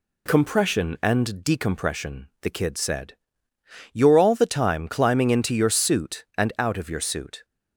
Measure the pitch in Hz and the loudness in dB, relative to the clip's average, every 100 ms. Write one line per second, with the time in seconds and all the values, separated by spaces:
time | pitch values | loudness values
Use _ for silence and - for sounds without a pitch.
0 | _ _ - 151 147 214 202 - 85 82 | _ _ 0 2 2 0 0 -2 -4 -2
1 | 101 123 113 95 113 156 107 90 82 73 | 0 0 -2 -4 -4 -2 -2 -2 -4 -4
2 | 76 67 69 _ - - 85 67 - 69 | -10 -12 -16 _ -8 -4 -6 -4 -6 -6
3 | 65 _ _ _ _ _ _ - - 110 | -8 _ _ _ _ _ _ -20 -14 4
4 | 143 151 196 233 - 143 110 80 80 - | 6 8 6 4 0 2 0 0 -4 0
5 | 123 123 127 120 117 117 110 - - 127 | 2 2 2 0 0 0 2 2 0 0
6 | 78 - _ - 107 - 120 95 82 78 | -2 -12 _ -4 -2 -2 -4 -4 -6 -6
7 | - 80 67 - _ _ _ | -6 -6 -10 -18 _ _ _